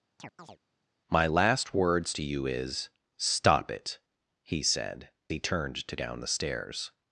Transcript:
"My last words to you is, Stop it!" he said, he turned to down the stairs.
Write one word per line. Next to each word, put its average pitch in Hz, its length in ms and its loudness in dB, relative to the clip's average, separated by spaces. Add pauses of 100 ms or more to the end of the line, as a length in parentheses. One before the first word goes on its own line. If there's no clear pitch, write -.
(1120)
"My 82 160 4
last 98 480 2
words 87 400 2
to 80 100 -2
you 71 240 -2
is, 64 420 -4 (280)
Stop - 540 4
it!" - 280 -8 (440)
he 78 200 -2
said, - 460 -2 (200)
he 78 100 -2
turned 71 480 -2
to - 80 -6
down 60 260 -6
the 62 80 -6
stairs. 58 640 -4 (220)